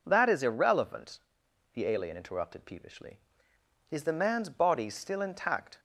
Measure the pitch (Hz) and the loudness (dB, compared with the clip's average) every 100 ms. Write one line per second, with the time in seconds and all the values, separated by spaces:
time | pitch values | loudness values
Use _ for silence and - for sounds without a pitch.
0 | - 202 247 170 127 113 202 175 101 - | 4 4 6 4 2 2 4 4 0 -6
1 | - - _ _ _ _ _ 117 98 107 | -14 -20 _ _ _ _ _ -4 0 0
2 | 87 87 87 90 85 92 - 92 - - | -2 -8 -8 -6 -6 -8 -14 -16 -16 -18
3 | - - _ _ _ _ _ _ _ 156 | -18 -20 _ _ _ _ _ _ _ -6
4 | 156 160 202 233 190 127 175 147 107 - | -4 0 0 0 -6 2 2 4 -2 -6
5 | - 196 196 185 - 139 - - | -6 -4 -4 -4 -4 -4 -6 -20